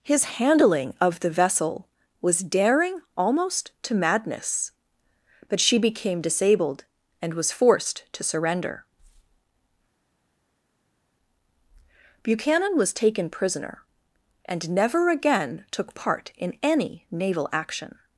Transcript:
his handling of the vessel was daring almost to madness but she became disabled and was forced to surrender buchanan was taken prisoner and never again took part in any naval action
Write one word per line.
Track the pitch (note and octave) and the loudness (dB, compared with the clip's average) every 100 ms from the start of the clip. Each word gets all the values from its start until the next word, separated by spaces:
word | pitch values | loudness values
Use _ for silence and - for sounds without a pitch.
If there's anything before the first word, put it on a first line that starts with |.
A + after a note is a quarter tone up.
his | - C#4+ | 2 0
handling | - - B3+ D#4 A#3+ D#3 C3 - | 0 0 4 6 6 4 -2 0
of | F3+ F3 | 0 2
the | F3 | -2
vessel | D#3+ F3+ - D#3+ - - _ _ _ | 2 2 2 -2 -4 -14 _ _ _
was | F3 F3 | 0 0
daring | F#3+ F#3 G3+ C#4 F4+ F#4 _ - | 0 2 4 2 0 -6 _ -2
almost | F#3+ D4 F#4 - - _ | 0 0 0 -4 -8 _
to | - | -4
madness | G#3+ E3 G#3+ A3 B2 - - - _ _ _ _ _ _ _ - | 0 2 0 -4 -8 -6 -6 -8 _ _ _ _ _ _ _ -4
but | F#3+ | 0
she | - A#3 | 4 4
became | A3+ A3+ G#3 F3 | 2 0 -4 -2
disabled | D#3+ - G3 G#3 D3+ C#3 _ _ _ _ | -2 0 4 4 2 -4 _ _ _ _
and | E3+ | -6
was | E3 D#3 | -4 -4
forced | - B3 F#3+ - - - | 4 6 6 0 -10 -14
to | - | -8
surrender | - D#3+ D#3+ F3 - - _ _ _ _ _ _ _ _ _ _ _ _ _ _ _ _ _ _ _ _ _ _ _ _ _ _ _ _ _ - _ _ _ _ | -4 -2 -2 -2 -4 -10 _ _ _ _ _ _ _ _ _ _ _ _ _ _ _ _ _ _ _ _ _ _ _ _ _ _ _ _ _ -20 _ _ _ _
buchanan | - A3 C#4+ D#4+ G4 E4+ | -2 -2 2 0 2 0
was | F#3+ | 0
taken | - A3 A3 E3+ | 2 0 0 -6
prisoner | - F#3+ D3+ - - _ _ _ _ _ _ - | -2 -4 -4 -10 -14 _ _ _ _ _ _ -10
and | F3 E3 | -8 -2
never | F3+ A3+ E4+ F4 | 0 2 2 2
again | D#4+ D4 A#3 C#3+ D#3+ - | 2 2 0 -2 -8 -10
took | - - | -8 -8
part | - A3 - - - | -6 -4 -4 -6 -8
in | F3+ - | -8 -2
any | D4 D#4+ G3 - _ | 0 0 0 -8 _
naval | E3+ F#3+ E3+ C3+ | -4 -2 -2 -2
action | D#3 D#3+ - - - _ | -4 -6 -12 -12 -18 _